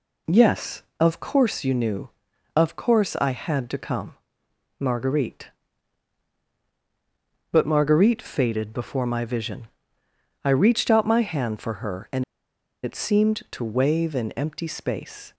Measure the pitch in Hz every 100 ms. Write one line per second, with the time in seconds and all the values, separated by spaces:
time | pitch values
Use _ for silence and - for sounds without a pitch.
0 | _ _ - 190 220 95 - - _ _
1 | 165 - - 277 247 - 135 127 117 101
2 | 113 _ _ _ _ 151 165 - - 226
3 | 202 - 139 127 - 143 123 135 - 120
4 | 101 - _ _ _ _ _ _ 135 120
5 | 131 147 113 _ - _ _ _ _ _
6 | _ _ _ _ _ _ _ _ _ _
7 | _ _ _ _ _ 165 - 151 147 151
8 | 214 226 - - 123 110 107 110 - 135
9 | 120 120 117 117 110 113 113 _ _ _
10 | _ _ _ _ 143 135 208 226 - 220
11 | 214 233 214 151 120 107 - 101 110 92
12 | - 131 127 _ _ _ _ _ 120 -
13 | - 208 214 214 - - 117 110 139 160
14 | 165 151 110 - 151 - 165 - - 107
15 | 107 - -